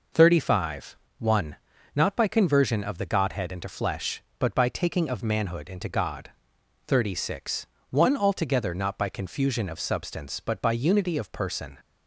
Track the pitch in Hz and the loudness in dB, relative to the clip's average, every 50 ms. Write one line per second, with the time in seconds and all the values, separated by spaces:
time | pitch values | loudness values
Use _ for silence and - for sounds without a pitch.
0 | _ _ _ - 160 170 175 160 - - 120 95 85 78 76 71 - - - _ | _ _ _ 8 8 8 8 4 4 2 2 2 2 -2 -6 -8 -12 -16 -20 _
1 | _ _ _ _ 104 110 110 104 87 76 73 _ _ _ _ _ _ _ _ 143 | _ _ _ _ 0 2 2 2 2 -2 -8 _ _ _ _ _ _ _ _ 0
2 | 156 196 _ - 226 196 - 226 202 151 143 139 139 - 123 104 101 101 95 85 | 0 2 _ 2 0 2 4 4 4 6 6 4 4 4 2 -2 -2 -4 -4 -4
3 | 95 - - 101 95 95 - 107 92 82 92 90 - 95 - - 117 92 78 71 | -4 0 2 2 2 2 0 -4 -4 -4 -6 -8 -8 -10 -6 -2 -2 -2 -2 -2
4 | - - - - _ _ _ _ 135 117 - - 123 127 - - - 175 - 185 | -6 -6 -8 -8 _ _ _ _ -2 0 2 2 2 2 0 -2 -2 0 0 -2
5 | 165 - 127 95 110 110 110 110 104 87 85 78 73 - 95 90 - 92 - 110 | -2 -2 -4 -4 -2 -2 0 0 -2 -4 -4 -8 -8 -8 -10 -8 -8 -2 -2 -2
6 | 90 80 76 71 71 - _ _ _ _ _ _ _ _ _ _ _ - 143 127 | -2 -2 -4 -8 -14 -18 _ _ _ _ _ _ _ _ _ _ _ 0 0 2
7 | 113 104 92 - - - 82 69 _ - - - - _ _ _ _ _ - 135 | 2 0 -4 -4 -6 -6 -8 -8 _ -8 -8 -8 -8 _ _ _ _ _ 2 2
8 | 170 240 285 240 202 202 196 - 170 127 135 123 104 95 85 90 98 98 - - | 4 4 2 2 0 0 0 0 -2 0 0 0 0 -2 -4 -2 -4 -4 -2 -2
9 | 104 98 - - 98 - - - 135 139 117 120 104 90 80 - - - 107 87 | -4 -4 -2 -6 -8 -6 -2 -2 -2 0 0 -2 -4 -4 -4 -8 -4 -2 -2 -4
10 | - - - 98 - - - - _ - 113 - - 117 117 117 123 160 202 208 | -4 -8 -10 -10 -10 -8 -10 -8 _ -4 -4 0 0 0 0 2 2 2 2 2
11 | 180 180 165 139 104 - - - 98 90 - - 82 71 71 - _ _ _ _ | 2 0 -4 -4 -6 -6 -4 -4 -4 -4 -4 -6 -8 -10 -14 -18 _ _ _ _
12 | _ | _